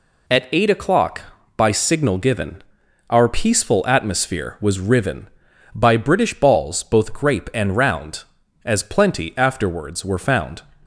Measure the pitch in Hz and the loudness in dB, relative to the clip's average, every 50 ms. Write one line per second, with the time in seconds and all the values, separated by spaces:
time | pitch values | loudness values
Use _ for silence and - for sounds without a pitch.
0 | _ _ _ _ _ _ 131 131 - - - 160 208 208 190 - - - 190 147 | _ _ _ _ _ _ 0 0 0 0 0 0 2 2 0 -2 0 0 2 2
1 | 92 76 - - - - - _ _ _ _ - 110 107 101 - - - 165 160 | 2 0 -4 -12 -18 -18 -20 _ _ _ _ 2 2 2 2 0 0 0 0 0
2 | 151 113 92 92 92 131 123 104 80 78 82 - - _ _ _ _ _ _ _ | 0 -2 -2 0 -2 -2 -2 -2 -6 -10 -10 -18 -20 _ _ _ _ _ _ _
3 | _ _ 117 120 120 117 - - - 220 233 - - - 117 95 90 117 131 131 | _ _ 4 4 4 4 2 0 2 2 0 0 2 2 0 0 2 2 0 0
4 | - 104 90 - - - 92 82 69 62 - _ 104 104 98 95 92 104 127 123 | 0 -2 -4 -4 -4 -4 -6 -8 -8 -10 -10 _ -2 -2 -2 0 0 2 2 2
5 | 98 92 67 60 - - _ _ _ _ _ _ _ _ - 107 113 117 117 113 | 2 -2 -8 -8 -14 -20 _ _ _ _ _ _ _ _ -4 2 4 4 4 4
6 | 107 135 170 202 233 202 - - - 139 120 80 67 76 85 - - _ 117 110 | 2 0 2 2 0 -4 -2 2 4 4 4 4 0 -4 -8 -8 -4 _ 2 2
7 | 107 - - - 139 147 135 92 - - - 113 104 98 92 110 135 131 90 73 | 2 0 -6 -2 -2 0 0 -2 -6 -8 -6 -4 -4 -2 0 0 0 0 -2 -4
8 | 73 78 - - - _ _ _ _ _ _ _ _ - 110 101 - - - - | -8 -12 -14 -14 -16 _ _ _ _ _ _ _ _ -4 -2 -2 -4 -2 2 2
9 | 208 190 - - 120 117 - - 127 131 - - 110 92 85 85 76 69 80 - | 2 2 2 -4 -8 -8 -4 -2 -2 -2 0 -2 -4 -4 -4 -6 -10 -10 -12 -10
10 | - 92 98 90 - - 135 107 73 64 78 - - _ _ _ _ | -6 -4 -6 -4 -2 -2 -2 -2 -2 -6 -12 -16 -18 _ _ _ _